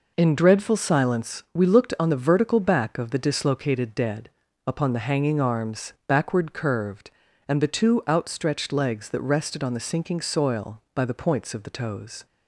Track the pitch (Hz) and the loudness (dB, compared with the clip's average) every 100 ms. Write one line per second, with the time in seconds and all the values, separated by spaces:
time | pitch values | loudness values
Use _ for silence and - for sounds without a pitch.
0 | _ - 170 147 175 196 - 214 - 151 | _ 2 2 6 6 6 4 -2 2 2
1 | 127 117 113 - _ 165 180 214 - - | 2 0 -6 -14 _ 0 6 6 4 -2
2 | 165 135 131 180 220 233 185 165 110 - | 0 2 2 2 4 2 2 0 0 -6
3 | 117 131 147 - 147 131 147 127 120 - | -4 -2 -2 0 0 0 -2 -2 -2 -2
4 | 117 107 117 _ _ _ - - 139 120 | -2 -4 -12 _ _ _ -8 0 0 0
5 | 113 139 147 151 127 117 110 107 - _ | -2 0 0 2 0 0 -4 -8 -12 _
6 | - 139 - 185 160 - 151 120 104 98 | 0 0 2 -2 -2 -4 -2 -2 -4 -10
7 | - _ _ _ - 143 147 - 226 233 | -18 _ _ _ -2 0 0 2 2 2
8 | - 165 - - 160 147 - 143 135 110 | 2 0 -2 -4 -4 -2 -4 -2 -2 -4
9 | - - 127 147 - 151 131 120 - 165 | -6 -6 0 0 -2 -6 -4 -4 -4 -4
10 | 165 170 - 165 143 113 98 110 _ - | -4 -6 -2 0 0 -2 -6 -14 _ -4
11 | 123 123 175 131 - 113 - - 117 104 | -4 -2 0 -2 -4 -10 -10 -8 -8 -8
12 | 107 - - _ | -12 -18 -20 _